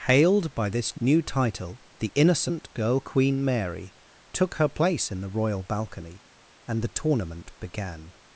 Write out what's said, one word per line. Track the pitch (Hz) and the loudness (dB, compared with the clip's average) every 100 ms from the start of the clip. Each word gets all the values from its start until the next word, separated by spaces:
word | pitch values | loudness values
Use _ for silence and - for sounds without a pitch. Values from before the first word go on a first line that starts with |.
| - | 4
Hailed | 131 165 202 165 | 6 6 4 0
by | - 104 | -2 -2
this | 113 - - | -2 -4 -2
new | 123 160 | 2 2
title | 156 135 123 - 87 104 - - | 2 0 0 -2 -10 -12 -18 -6
the | 110 | -2
innocent | - 156 170 - 170 - | 4 4 4 -2 -6 -8
girl | - 110 131 | -4 0 0
queen | - 135 135 135 | 0 2 2 2
Mary | 135 123 92 85 92 - - - _ | 0 0 -2 -6 -12 -18 -20 -20 _
took | - 185 | -2 -2
her | - 151 | 2 0
place | - 175 160 - | 2 0 2 -4
in | 95 | -6
the | 95 | -4
royal | 104 110 101 | -2 0 -2
balcony | 92 107 110 - 82 90 _ _ - _ - | -4 -4 -4 -10 -14 -16 _ _ -20 _ -4
and | 113 | -2
the | - | -2
tournament | - 156 135 87 82 - - | -2 2 2 0 -8 -14 -12
began. | 90 - 95 80 80 - _ | -10 -8 -8 -10 -16 -20 _